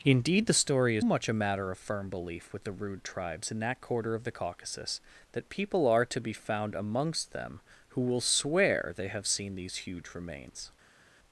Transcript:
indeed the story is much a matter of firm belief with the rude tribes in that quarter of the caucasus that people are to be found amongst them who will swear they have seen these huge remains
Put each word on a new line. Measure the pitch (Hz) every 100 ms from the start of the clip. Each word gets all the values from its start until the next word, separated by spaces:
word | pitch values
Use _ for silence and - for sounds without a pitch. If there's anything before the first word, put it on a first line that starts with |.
indeed | 143 131 131 190 226
the |
story | 170 - 135 123 110
is |
much | 120 156 -
a |
matter | 110 101 98 95
of | 92
firm | - 104 98
belief | 92 87 85 -
with | 101
the | 110
rude | 92 101 95
tribes | - - 87 82 -
in | 110
that | 113 127
quarter | - 120 113
of | 113
the | 117
caucasus | - 87 - - - - - - - -
that | 120 -
people | - 202 190 135
are | 113
to | 120 127
be | 113
found | 104 - 107 107
amongst | 85 104 117 160 156 -
them | - 60 65 _ - _
who | -
will | 123 123
swear | - - 143 175 185 95 - 87
they | 98
have | 107 98
seen | - 101
these | 92 90 -
huge | - 90 -
remains | 87 87 71 60 - - _ - - - - _